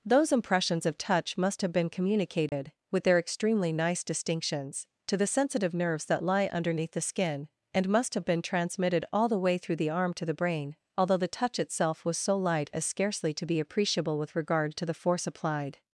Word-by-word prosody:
Those 270 +8 +5
impressions 185 - +2
of 155 -2 -1
touch 175 -5 0
must 190 +3 0
have 190 -3 0
been 170 -1 +1
communicated, 165 -7 -1 0.2
with 185 -2 0
their 180 -2 +7
extremely 210 0 +1
nice 165 +2 0
distinctions, 160 -3 -3 0.2
to - - +1
the 200 +1 +2
sensitive 260 -9 +1
nerves 170 -3 -1
that - - 0
lie 195 +2 +3
underneath 165 -2 -2
the 170 - -3
skin, 155 -4 -2 0.2
and 190 0 +1
must 225 +6 +2
have 205 -5 -2
been 170 -2 +1
transmitted 175 -1 0
all 220 +3 +4
the 225 - +2
way 180 -1 +2
through 175 -1 -3
the 160 -2 -1
arm 180 +1 0
to 170 - -5
the 160 - -1
brain, 155 -3 -2 0.2
although 190 -1 +3
the 180 - +2
touch 245 +5 -2
itself 160 0 -1
was 170 -1 -1
so 195 - +2
light 170 -6 0
as 160 - -2
scarcely 195 -2 0
to 170 - -4
be 165 -1 0
appreciable 165 -1 0
with 150 0 -5
regard 155 -2 0
to 175 - -3
the 165 - -2
force 175 +2 0
applied. 150 -4 -4
175 Hz, 205 wpm, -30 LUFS, 160-190 Hz, 0.2 s, their